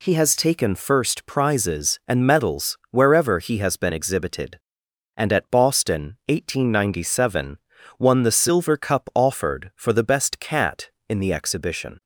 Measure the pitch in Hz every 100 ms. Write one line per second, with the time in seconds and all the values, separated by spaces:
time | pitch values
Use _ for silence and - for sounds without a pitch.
0 | - 160 156 - 160 170 110 90 - 139
1 | 117 - - - 143 139 95 76 73 -
2 | - 123 127 151 107 71 - - _ 120
3 | 135 160 139 87 - 113 98 - 90 82
4 | 90 92 85 - 65 - _ _ _ _
5 | _ - 107 98 _ 123 131 - - 80
6 | 73 104 - 151 - 135 127 107 101 87
7 | 82 - 127 87 69 71 _ _ - _
8 | 127 127 117 - - 175 170 151 - 135
9 | - - 131 - 78 67 - _ - 110
10 | 113 139 - - - 151 90 - - _
11 | _ 107 95 80 - 90 85 80 - 67